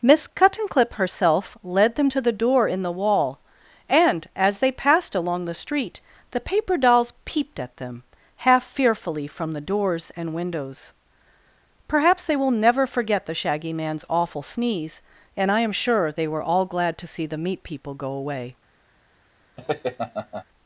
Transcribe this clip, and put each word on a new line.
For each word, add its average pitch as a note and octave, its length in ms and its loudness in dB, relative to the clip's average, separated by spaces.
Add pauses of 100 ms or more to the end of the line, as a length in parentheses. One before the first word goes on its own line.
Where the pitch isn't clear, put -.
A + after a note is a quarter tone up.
Miss C#4+ 240 6
Cuttenclip F#4+ 680 2
herself F#3 680 0
led G3 340 2
them C#4 140 2
to C4+ 120 0
the A#3 100 2
door A#3 380 2
in F#3 140 -2
the F3 80 -2
wall, F3+ 500 0 (480)
and B3+ 440 2
as G3 260 0
they C4 120 2
passed C#4+ 420 0
along F3 300 -2
the E3+ 120 -6
street C4+ 460 -6 (300)
the B3 80 -4
paper F#4+ 380 -2
dolls A#3+ 360 4 (120)
peeped - 340 -4
at B2 180 -8
them B2 280 -10 (320)
half B3+ 260 6
fearfully F#3 640 0
from D#3+ 240 -6
the D3+ 100 -6
doors F#3 540 -2
and E3 180 -6
windows. D#3+ 600 -6 (960)
Perhaps D#4+ 340 2
they D4+ 140 0
will C4+ 160 2
never A#3+ 340 4
forget G#3 380 -2
the E3 100 -6
Shaggy D#3+ 380 -4
Man's D#3 360 -4
awful E3+ 340 -2
sneeze, G#3 600 -4 (320)
and G3 160 0
I G#3+ 100 2
am A3 120 -2
sure F#3 400 0
they D#3+ 160 -2
were D3+ 140 -4
all F#3 220 2
glad F3 340 -2
to E3+ 80 -14
see D#3+ 200 -6
the D#3 100 -8
meat E3+ 280 -4
people C#3+ 280 -10
go C#3 200 -8
away. C3+ 420 -8 (2000)